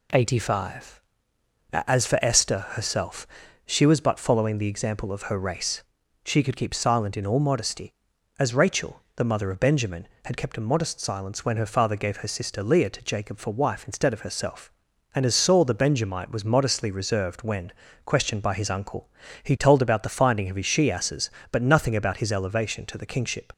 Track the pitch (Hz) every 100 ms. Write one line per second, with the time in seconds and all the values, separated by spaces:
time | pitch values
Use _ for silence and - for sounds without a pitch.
0 | _ 135 117 120 - 101 95 - - -
1 | _ _ _ _ _ _ _ 80 - 127
2 | - - 120 - - 98 - - - 110
3 | 90 - - - - _ - - 147 151
4 | 131 - - 117 110 107 104 101 113 107
5 | 104 98 - 101 95 87 - - _ _
6 | _ _ - 151 135 - 123 - 127 117
7 | 104 104 98 127 147 131 - - 92 _
8 | _ _ _ - 131 123 190 - - -
9 | _ - 120 107 98 92 131 151 110 85
10 | - _ - 120 - - 110 156 165 -
11 | - 98 95 95 127 113 107 - 110 104
12 | 104 - 113 - - - 101 170 104 -
13 | - 107 104 104 - 107 139 98 - -
14 | 147 110 92 - - - - _ _ _
15 | _ 139 127 - - 180 131 104 139 139
16 | 101 90 - 110 104 123 135 - 110 95
17 | 95 110 95 - 110 101 87 - - -
18 | - 139 - 107 104 95 101 95 101 101
19 | _ _ - - - 131 139 143 120 110
20 | - - 131 107 95 98 95 - 143 87
21 | - 71 - - - 120 123 156 123 110
22 | 101 92 107 101 95 110 107 - - 104
23 | 104 135 113 101 -